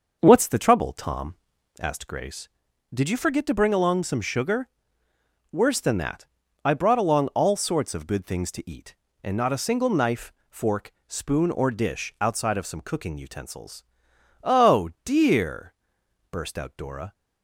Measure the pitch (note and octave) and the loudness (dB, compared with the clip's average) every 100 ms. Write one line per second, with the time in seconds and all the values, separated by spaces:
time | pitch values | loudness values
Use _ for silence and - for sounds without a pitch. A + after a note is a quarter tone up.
0 | _ _ E3 B3 - A#2 - A#3 C2+ - | _ _ 8 8 6 0 4 4 2 -6
1 | - C2 C#2+ - _ _ _ - D#2 - | -6 -6 -6 -10 _ _ _ -8 -8 -6
2 | - C2+ B1+ - - _ _ _ _ A#2 | -10 -10 -10 -14 -18 _ _ _ _ -4
3 | C#3+ B3 E4 C#4 D4 G#3 G#3+ G3 F3+ F3+ | -2 -2 0 -2 -2 0 2 2 2 0
4 | - C3 G2+ B2 C#3 A3+ C4 _ _ _ | -2 -4 -2 -4 -2 -4 -4 _ _ _
5 | _ _ _ _ _ D#3 B3+ C4 D3+ G#2 | _ _ _ _ _ 0 0 2 0 0
6 | C2+ - - _ _ _ C3+ D3+ G3 A#3+ | -2 -8 -18 _ _ _ -2 2 2 2
7 | F3+ D3 C#3 - E3+ G3+ - E3+ B2 E2+ | 4 2 2 0 0 0 0 -2 -2 -8
8 | D#2 G2+ - F2+ F2+ - - C2+ - _ | -4 -4 -2 -4 -4 -6 -12 -14 -16 _
9 | _ _ - G2+ B2 C3+ - A#3+ B3+ F3+ | _ _ -6 -2 -2 -2 -2 0 2 2
10 | A#2+ A#2 - _ _ - A2+ G#2 - _ | 0 -2 -8 _ _ -4 -2 -2 -6 _
11 | _ - - C#3+ F3 - C3 G#2+ G#2 C2 | _ -12 -2 0 0 0 -2 0 -4 -4
12 | - _ G#2+ - A2+ G2+ - E2 - - | -12 _ -2 -2 -2 -2 -4 -12 -8 -8
13 | F2+ D2+ C2+ - B1+ - G#1+ - _ _ | -6 -10 -12 -14 -14 -16 -16 -20 _ _
14 | _ _ _ _ - B3+ A#3 B2 E2+ - | _ _ _ _ 0 6 6 6 2 -8
15 | - D4 D4+ C#3 D#2+ A1+ - _ _ _ | -2 2 4 4 0 -8 -16 _ _ _
16 | _ _ _ F2+ D2+ - C2+ - C#2 C#2 | _ _ _ -8 -8 -8 -10 -12 -12 -10
17 | F#2 _ _ _ | -12 _ _ _